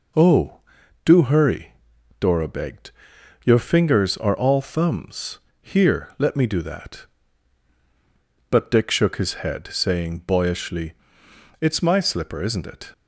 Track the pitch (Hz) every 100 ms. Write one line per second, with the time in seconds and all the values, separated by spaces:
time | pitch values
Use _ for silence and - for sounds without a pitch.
0 | _ 156 175 135 69 - _ _ _ _
1 | - 175 123 151 143 82 - _ _ _
2 | _ _ 95 85 78 71 73 60 - _
3 | - - - _ - 120 - 170 165 117
4 | 95 - 107 98 131 139 - - 170 98
5 | - - - - _ _ - 196 180 76
6 | - - 143 143 120 98 78 71 - -
7 | - _ _ _ _ _ _ _ _ _
8 | _ _ _ _ _ 117 - 113 - -
9 | 104 - 92 - 82 76 - - - 90
10 | 82 82 - 92 90 85 - 87 82 _
11 | _ _ _ - - _ 160 - 170 190
12 | - 87 80 73 98 107 - - - _